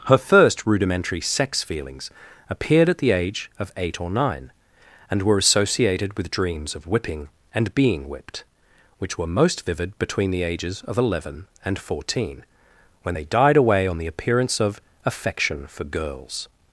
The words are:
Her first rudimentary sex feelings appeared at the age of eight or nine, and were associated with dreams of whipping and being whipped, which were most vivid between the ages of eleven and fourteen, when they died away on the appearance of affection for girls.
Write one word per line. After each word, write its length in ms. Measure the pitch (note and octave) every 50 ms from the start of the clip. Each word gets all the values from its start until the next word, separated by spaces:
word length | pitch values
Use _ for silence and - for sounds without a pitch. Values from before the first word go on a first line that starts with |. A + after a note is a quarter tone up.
| -
Her 120 | - C3
first 480 | C3 - - G3 G3+ E3+ A#2 - - -
rudimentary 560 | A2 G#2+ G2 G2 F#2 F2+ F2+ F2 - F#2+ E2+
sex 420 | - - - - C#3 C3+ - - -
feelings 460 | - E2+ D2+ C#2 C2+ C2 C2 - - _ - - - - - _ -
appeared 400 | G2+ _ - - D3+ D#3+ E3 E3+
at 80 | F3
the 140 | - D3 B2
age 400 | G2 F2+ F2 F#2 G#2 - - - _ -
of 120 | G2+ - _
eight 240 | - F2+ E2+ D#2+ -
or 80 | F2 E2+
nine, 420 | F#2+ A#2 C#3+ B2+ F2 C2+ C2 - _ _ _ _ _ _ - - - - - _
and 100 | - G2+
were 160 | F#2+ G#2+ G#2
associated 800 | G2 F#2+ - - G#2 G2+ - - - B2 G2+ F#2 F2+ G2+ G2 -
with 140 | - F2+ -
dreams 440 | - - F#2+ F2 E2+ D2+ D2+ D2 -
of 120 | D2 D2
whipping 420 | E2+ G2 A#2 - - D#2+ D2+ D2 - _ _ _ _ -
and 220 | A2 A#2 G2+ -
being 340 | C#3+ C3+ B2 F#2 D2 C2+ C#2+
whipped, 340 | C#2+ C2+ - - - - - _ _ _ _ _ _ _ _ _ _
which 200 | _ G2 F#2 -
were 100 | - E2+
most 380 | E2 E2+ G#2+ D#3 F3+ - - -
vivid 320 | - E2+ - F2 F#2+ - _
between 320 | - - - - G2+ F#2+
the 120 | F#2 F2+ F2
ages 380 | E2+ E2+ E2+ - F2 F#2+ - -
of 120 | - G#2+
eleven 480 | A#2+ B2+ A#2 F2+ D#2+ - - C#2+ D2+ - _ _ _ -
and 140 | F#2+ G2
fourteen, 680 | F#2 - - F2+ D2 C#2+ - - C3+ A2+ D#2 C2+ A#1+ - _ _ _ _ _ _ _ _ _ _ _ _
when 120 | F#2
they 120 | F2 D#2+ D2+
died 320 | - - A2+ C3+ C#3+ D3
away 300 | D3+ B2+ A2+ G#2 F#2+ F#2+
on 120 | F#2+ F2 E2
the 80 | E2
appearance 540 | E2 - - - B2 A#2+ B2 B2+ - - -
of 200 | A2 G#2 G2+ - _ _ _ _ _
affection 600 | B2+ - - - - - - - - D#2 C#2+ C#2
for 180 | C#2+ - - D#2
girls. 640 | D2+ D#2 E2 D#2 D2 C2+ C2 B1+ - - - - _ _ _ _ _